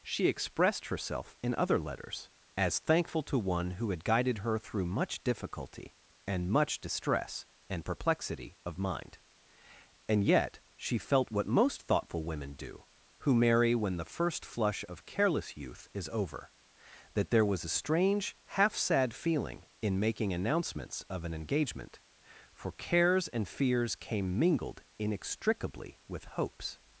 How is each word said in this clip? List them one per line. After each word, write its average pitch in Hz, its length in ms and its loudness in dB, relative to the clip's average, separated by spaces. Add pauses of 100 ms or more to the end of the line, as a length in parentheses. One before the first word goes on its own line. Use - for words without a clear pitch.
She - 240 2
expressed - 600 2
herself - 560 -4
in 123 120 0
other 175 220 2
letters, - 540 -6 (260)
as 92 220 0
thankful 165 440 2
to - 140 -2
One 90 340 0
who 101 200 -2
had 82 120 -4
guided 120 360 2
her 110 180 0
through 101 280 -2
much 107 380 -2
difficulty - 680 -6 (320)
and 90 260 -2
much 147 300 0
distress - 640 -4 (240)
and 87 160 -4
perplexity 82 800 -4
of 87 140 -6
mind; 95 400 -4 (920)
and 104 140 4
yet 113 360 2 (160)
she - 220 -2
felt 135 320 2
what 107 160 0
most 202 380 2
thoughtful 87 400 0
women 73 300 -4
do, 65 320 -12 (340)
who 135 160 2
marry 117 400 4
when 101 220 0
the 85 140 -6
first 170 320 -2
flush 104 460 -2
of - 160 -12
careless 185 500 0
youth 65 380 -10
is 95 160 -6
over, 98 420 -4 (600)
that 101 160 0
there 110 160 8
was 98 180 2
a 85 60 -6
strange 196 680 2 (220)
half 202 180 4
sad 131 380 2
feeling, 113 540 -2 (160)
in 95 160 2
making 107 340 2
announcements 98 800 -2
of 87 140 -4
an 82 100 -2
engagement 127 680 -2 (500)
for - 200 -6
cares 175 560 2
and 107 200 -2
fears 123 480 2
came 95 440 0
mingled 139 420 2 (160)
inextricably - 1120 -4
with 87 180 -6
hopes. - 540 -6 (220)